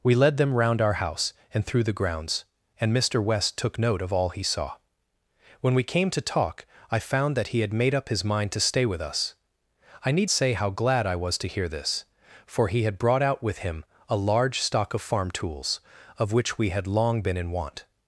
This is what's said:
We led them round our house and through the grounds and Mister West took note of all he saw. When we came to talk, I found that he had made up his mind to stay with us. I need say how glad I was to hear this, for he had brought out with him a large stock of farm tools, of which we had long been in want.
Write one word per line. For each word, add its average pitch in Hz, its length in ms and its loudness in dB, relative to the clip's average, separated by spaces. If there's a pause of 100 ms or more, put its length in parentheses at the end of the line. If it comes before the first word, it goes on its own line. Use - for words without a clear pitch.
We 120 120 6
led 139 220 6
them 139 180 2
round 117 260 4
our 107 180 2
house 80 340 -4 (200)
and 107 120 0
through 120 180 2
the 107 100 0
grounds 82 520 -4 (340)
and 110 120 0
Mister 120 300 0
West 104 360 0
took - 220 -4
note 110 240 0
of 92 120 -4
all 92 160 2
he 95 160 -6
saw. - 300 -4 (880)
When 127 140 2
we 127 80 4
came 180 280 0
to 147 100 -2
talk, - 440 -2 (260)
I 113 100 0
found 139 360 0
that 107 120 -2
he 117 100 0
had 104 140 0
made 123 200 2
up 139 160 -4
his 107 140 -2
mind 104 300 -2
to 107 80 -4
stay 127 260 2
with 87 140 -2
us. - 340 -6 (680)
I 131 80 2
need 190 180 2
say 127 260 2
how 101 160 0
glad 117 360 2
I 90 80 0
was 87 240 -2
to 92 100 -6
hear 92 200 -2
this, - 360 -6 (420)
for 117 200 0
he 110 160 0
had 107 160 -2
brought 127 240 2
out 139 180 0
with 107 180 -2
him 80 260 -6 (240)
a 113 80 2
large 110 420 2
stock - 340 0
of 113 80 -2
farm 95 300 -2
tools, - 480 -6 (400)
of 107 140 0
which - 260 0
we 107 120 2
had 95 180 -4
long 110 340 2
been 92 140 0
in 87 160 -4
want. 82 320 -6 (240)